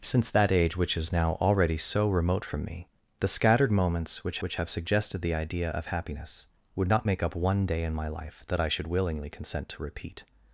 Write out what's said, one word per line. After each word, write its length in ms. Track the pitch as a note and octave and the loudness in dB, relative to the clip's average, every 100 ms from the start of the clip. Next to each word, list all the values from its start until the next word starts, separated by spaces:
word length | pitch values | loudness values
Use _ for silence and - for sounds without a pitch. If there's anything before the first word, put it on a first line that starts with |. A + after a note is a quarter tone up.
Since 300 | - B2+ - | 2 2 4
that 200 | G#2+ G2+ | 4 4
age 240 | F#2 E2+ | 4 2
which 220 | F2 F2 E2 | 2 -2 0
is 160 | D#2+ | 0
now 240 | E2+ E2 E2 | 2 0 2
already 380 | F#2 G2+ E2+ D#2+ | 2 4 2 2
so 320 | - G#2 G#2 | 2 2 2
remote 340 | F#2 E2+ F#2 | 2 2 0
from 220 | - - | -2 -6
me, 220 | - E2+ - _ _ _ | -6 -10 -14 _ _ _
the 80 | G2 | 2
scattered 440 | - A2+ A#2 C3+ | 4 4 4 4
moments 520 | G2+ F2+ E2+ D#2+ - | 4 2 0 -2 -2
which 160 | - - | -2 -6
which 160 | F2+ - | -6 -4
have 120 | E2+ | -2
suggested 540 | - F2 G#2 - F#2 | -2 0 0 0 -2
the 120 | E2+ | -2
idea 360 | D#2+ D#2+ F2 E2+ | -2 -2 -2 -2
of 160 | D#2+ - | -4 -4
happiness 640 | E2+ - C#2+ D2 - - _ _ | -6 -6 -8 -6 -6 -8 _ _
would 140 | - F#2 | -2 2
not 200 | A2 | 2
make 180 | A2 F#2 | 2 0
up 120 | E2+ | -2
one 320 | F2 F2+ G2 F#2+ | 0 0 2 0
day 160 | E2 | 0
in 100 | E2 | -2
my 140 | D#2+ D#2 | -2 -4
life 380 | D#2 D#2 - - | -6 -10 -16 -6
that 140 | E2+ | -2
I 80 | D#2 | 0
should 180 | - E2 | -2 -2
willingly 420 | F2 F2+ D#2 C#2+ | 0 0 -2 -8
consent 380 | - - D2+ - | -8 -4 -4 -6
to 140 | - | -8
repeat. 400 | D2 - - - - _ _ | -8 -8 -12 -14 -20 _ _